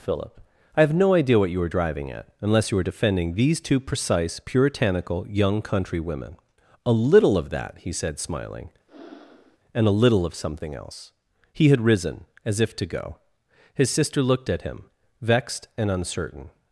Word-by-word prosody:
"Philip, - - -7 0.3
I 155 - +6
have 155 0 +5
no 190 +3 +5
idea 135 -10 +5
what 100 -4 +2
you 90 - -3
were 85 -1 -2
driving 75 -5 -3
at, - - -14
unless 105 0 +2
you - - 0
were 90 - +1
defending 90 -4 -1
these 140 - +2
two 140 -4 +1
precise, 85 - -2
puritanical 100 -10 0
young 105 0 0
country 90 -4 -3
women." 75 -6 -9 0.5
"A 120 - +3
little 115 - +6
of 70 -3 -7
that," - - -7
he - - -9
said, - - -5
smiling, - - -8 1.0
"and 110 -2 +2
a - - +5
little 105 -3 +4
of 80 - -6
something 75 0 -8
else." - - -14 0.4
He 155 -3 +5
had 140 -4 +6
risen, 110 -4 +1 0.2
as 110 -1 -2
if 110 -1 0
to - - -3
go. - - -9 0.6
His 135 -5 +2
sister 150 -2 +1
looked 130 -1 0
at 85 - -2
him, - - -11 0.3
vexed 115 +2 0
and 105 -4 -1
uncertain. 90 -1 -6
105 Hz, 175 wpm, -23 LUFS, 85-130 Hz, 1.0 s, I